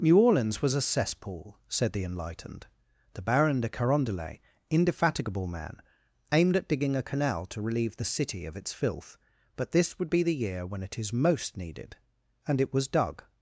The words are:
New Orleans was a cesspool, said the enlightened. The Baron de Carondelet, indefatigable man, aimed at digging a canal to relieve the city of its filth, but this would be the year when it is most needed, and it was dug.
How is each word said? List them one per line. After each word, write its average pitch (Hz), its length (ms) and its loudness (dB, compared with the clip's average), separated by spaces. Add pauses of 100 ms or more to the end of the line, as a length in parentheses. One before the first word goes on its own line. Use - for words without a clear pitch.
New 165 140 8
Orleans 160 460 4
was 131 100 2
a 139 80 0
cesspool, 98 840 -6
said 110 260 -2
the 98 140 -2
enlightened. 85 640 -8 (440)
The 101 100 -10
Baron 131 380 2
de 120 80 0
Carondelet, 113 720 -2 (300)
indefatigable 156 760 2
man, 85 360 -8 (500)
aimed 175 240 6
at - 140 -2
digging 139 260 0
a 131 60 0
canal 131 460 -2
to - 120 -8
relieve 113 380 -2
the 110 80 -4
city 98 400 -4
of 80 100 -8
its - 160 -8
filth, - 460 -4 (400)
but 127 140 -4
this - 280 2
would 170 100 -4
be 170 140 2
the 165 140 0
year 95 280 -2
when 95 200 -6
it - 160 -8
is 104 120 -4
most 143 440 0
needed, 82 400 -10 (500)
and 139 140 0
it - 120 0
was 135 140 0
dug. 98 380 -2 (180)